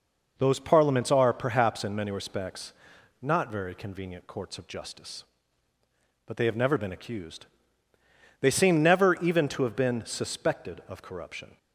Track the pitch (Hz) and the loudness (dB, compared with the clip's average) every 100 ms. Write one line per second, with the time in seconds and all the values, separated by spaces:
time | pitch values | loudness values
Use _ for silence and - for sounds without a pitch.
0 | _ _ _ _ 135 131 - 165 151 131 | _ _ _ _ 0 0 4 6 6 2
1 | 117 139 123 - 131 123 113 - 104 104 | 2 4 4 2 0 2 2 0 -6 -4
2 | 101 98 - 104 92 - - _ - - | -6 -6 -8 -8 -8 -12 -18 _ -20 -20
3 | _ _ 131 170 127 104 92 90 104 92 | _ _ -2 -2 -2 -6 -8 -10 -12 -10
4 | 95 90 - 107 90 - 90 92 - - | -10 -12 -12 -12 -10 -14 -12 -12 -12 -16
5 | - - - _ _ _ _ _ _ _ | -16 -18 -20 _ _ _ _ _ _ _
6 | _ _ - 113 117 110 127 143 98 87 | _ _ -14 -2 -2 0 0 0 -2 -8
7 | - 113 82 - - _ _ _ _ _ | -10 -10 -10 -16 -20 _ _ _ _ _
8 | _ _ _ _ 135 - 190 160 160 180 | _ _ _ _ 2 4 4 6 6 6
9 | 196 170 175 170 143 - 123 104 127 120 | 4 4 2 2 0 -2 -2 0 -2 -2
10 | - - 113 - 160 143 - 82 - 95 | -6 -8 -6 -2 -4 -4 -10 -14 -14 -16
11 | - 90 76 - - - _ | -12 -12 -12 -14 -18 -20 _